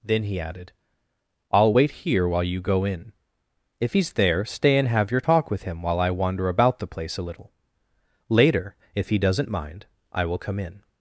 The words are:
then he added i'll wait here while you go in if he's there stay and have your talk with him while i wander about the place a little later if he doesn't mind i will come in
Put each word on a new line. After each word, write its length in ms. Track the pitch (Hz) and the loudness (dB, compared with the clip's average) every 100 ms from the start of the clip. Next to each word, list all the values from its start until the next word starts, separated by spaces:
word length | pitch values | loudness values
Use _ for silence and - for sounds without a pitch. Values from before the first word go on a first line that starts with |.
then 200 | 107 110 | -2 -2
he 160 | 104 92 | -2 -6
added 320 | 82 87 90 _ _ _ _ _ _ _ _ | -6 -10 -16 _ _ _ _ _ _ _ _
i'll 220 | 101 110 | 4 6
wait 340 | 113 147 - | 4 2 -2
here 220 | 180 104 90 | 0 0 2
while 160 | 87 | 0
you 180 | 90 92 | -2 -4
go 240 | 90 95 | 0 0
in 280 | 98 90 113 _ _ _ _ _ _ _ | 0 -6 -10 _ _ _ _ _ _ _
if 120 | 120 | 0
he's 200 | 202 175 | 0 0
there 320 | - 95 85 | 0 2 2
stay 320 | 107 - 147 139 | -4 0 2 2
and 100 | 131 | 2
have 220 | 113 101 | 0 0
your 100 | 127 | -2
talk 320 | - 165 - | 2 2 2
with 120 | 101 | -6
him 200 | 95 85 | -6 -6
while 180 | 85 87 | -2 0
i 100 | 90 | 0
wander 380 | 92 92 92 92 | 0 -2 -2 -2
about 300 | 90 123 - | 2 2 0
the 80 | - | -10
place 320 | - 82 - | -10 -8 -8
a 40 | |
little 300 | 87 - - _ _ _ _ _ _ _ _ | -10 -12 -20 _ _ _ _ _ _ _ _
later 460 | 113 147 131 98 _ _ | 4 4 2 -6 _ _
if 160 | - - | -6 -2
he 80 | 107 | 2
doesn't 300 | 95 95 139 | 2 0 -2
mind 380 | 95 76 80 - _ _ | -6 -8 -14 -20 _ _
i 120 | - | -4
will 140 | 85 90 | -2 -4
come 200 | - 98 | -4 -6
in 240 | 90 98 _ _ | -8 -12 _ _